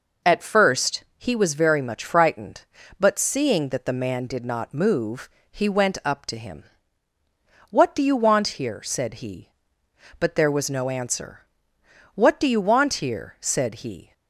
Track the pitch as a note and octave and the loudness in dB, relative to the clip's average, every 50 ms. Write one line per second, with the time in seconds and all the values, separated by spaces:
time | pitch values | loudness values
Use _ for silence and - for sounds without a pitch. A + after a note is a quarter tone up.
0 | _ _ _ _ _ F3+ E3 D#3+ - - - A3 G3+ D3 B2+ - - - - - | _ _ _ _ _ 2 2 2 -2 0 4 4 4 4 4 0 -4 -4 -6 -8
1 | _ _ _ _ - B3 B3 A3 G3+ E3 C#3+ D3 E3 D#3+ D#3 D3 C3 A#2+ A2+ - | _ _ _ _ -4 -4 0 0 0 0 2 2 2 2 2 2 -2 -6 -8 -10
2 | - - - E3+ E3 D#3 - - G#2+ G#2+ G#2+ - _ _ _ - - - - _ | -10 2 4 4 4 4 2 -2 -12 -14 -14 -18 _ _ _ -20 -20 -20 -4 _
3 | F#3+ G3+ G3 - - - - C4+ D4 C#4+ A3+ E3 D3 C3 C3+ B2+ _ C3 B2+ B2+ | 2 2 2 2 -4 -2 0 0 2 2 2 2 2 -2 -4 -4 _ -4 -4 -2
4 | B2+ B2+ B2+ B2 B2+ A#2 C3+ B2+ A#2+ A#2+ A#2+ A#2 A2+ _ - C3+ F3+ A3+ G3+ C3 | -2 -2 -2 -4 -4 -6 -6 -6 -4 -4 -4 -6 -6 _ -4 0 0 2 2 0
5 | A2+ G#2+ A#2 C3 - _ _ _ _ _ _ - G#3 G#3 F#3+ G3+ G3 F#3+ F#3 - | -2 -4 -6 -10 -12 _ _ _ _ _ _ -2 -2 0 2 2 2 0 0 -4
6 | - C#3+ C#3+ _ _ - A#2 A2+ A2 G#2 D#2+ C#2+ - _ _ _ _ _ _ _ | -4 -4 -4 _ _ -12 -12 -12 -12 -14 -14 -16 -18 _ _ _ _ _ _ _
7 | _ _ _ _ _ _ _ _ _ _ _ _ - _ G3+ B3+ E4+ F4 - - | _ _ _ _ _ _ _ _ _ _ _ _ -20 _ 4 4 4 4 4 -2
8 | C#4 C#4 C#4 B3 A3 A3 G#3+ G#3 G#3 - - - C#3 A#2 G2+ F#2 - - - - | 0 2 2 4 4 4 4 4 2 -2 -6 -4 -6 -6 -6 -6 -8 -8 -4 -4
9 | C3 A2+ A#2+ - C3 G#2 F#2+ E2+ G2+ _ _ _ _ _ _ _ _ _ _ _ | -4 -6 -6 -10 -12 -12 -12 -14 -16 _ _ _ _ _ _ _ _ _ _ _
10 | - - - - F3 E3 _ - D#3 D3 C#3+ D3 C#3 - C#3 C3 B2+ C3 C3 C3 | -20 -20 -6 -4 -4 -2 _ 2 2 2 2 0 -2 -2 -4 -4 -4 -4 -4 -6
11 | B2 A#2+ - - - - - - _ _ _ _ _ _ _ _ _ _ _ - | -4 -6 -6 -8 -8 -14 -16 -20 _ _ _ _ _ _ _ _ _ _ _ -20
12 | - _ _ - G#3+ D4+ D#4 - D#4 C4+ A#3+ G#3+ F#3 G3 A3+ C4 C#4+ C#4+ - - | -20 _ _ 4 4 4 4 4 0 2 2 2 2 4 4 4 4 0 -2 -4
13 | D#3+ B2+ A2+ F2+ A#1+ - - _ - - - D3 C3 A2+ G2+ - - A#2+ F#2+ D#2+ | -4 -4 -6 -6 -8 -14 -18 _ -6 -4 -2 0 -2 -2 -4 -8 -12 -12 -12 -12
14 | - _ _ _ _ | -18 _ _ _ _